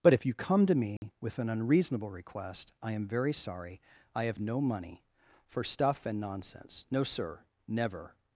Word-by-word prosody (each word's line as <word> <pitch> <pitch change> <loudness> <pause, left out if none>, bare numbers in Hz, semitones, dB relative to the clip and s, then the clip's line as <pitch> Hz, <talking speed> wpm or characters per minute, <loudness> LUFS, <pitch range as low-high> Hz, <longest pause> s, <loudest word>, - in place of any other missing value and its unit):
But 175 - +12
if - - +4
you 130 - +2
come 190 - +5
to 190 - +6
me 105 - -1
with 115 -1 -5
an 120 -3 -1
unreasonable 115 - +3
request, 95 0 -8
I 110 0 -3
am 105 -1 -3
very 125 +7 +1
sorry, 90 -7 -4 0.4
I 110 - 0
have 115 -3 -1
no 110 +5 -1
money 95 -11 -2 0.4
for - - -4
stuff 140 -3 +3
and 110 -1 -2
nonsense. 100 -1 -6
No 135 +1 +3
sir, 130 - -2 0.2
never. 115 -3 -3
110 Hz, 180 wpm, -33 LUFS, 100-130 Hz, 0.4 s, But